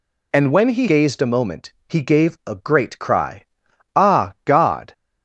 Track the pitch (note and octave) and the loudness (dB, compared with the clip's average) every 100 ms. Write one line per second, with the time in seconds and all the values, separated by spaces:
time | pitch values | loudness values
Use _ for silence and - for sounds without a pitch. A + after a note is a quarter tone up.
0 | _ _ _ C#3+ C#3 D#3+ A#3+ A#3+ A#3+ D3+ | _ _ _ -2 2 2 0 -2 0 2
1 | D3+ - B2+ A#2+ A2 D#2+ - _ _ E3 | 0 -2 -2 -2 -4 -8 -16 _ _ -6
2 | C3 D3+ E3 - - G2+ - D3+ A2 - | 0 2 2 -4 -14 -12 -2 -2 -2 -10
3 | - G2+ C#2 - _ _ _ _ _ D#3+ | -2 -2 -2 -10 _ _ _ _ _ 0
4 | G3+ E3 F#2+ - - D3 C#3+ D2+ - _ | 2 2 -2 -8 0 2 2 -2 -12 _
5 | _ _ | _ _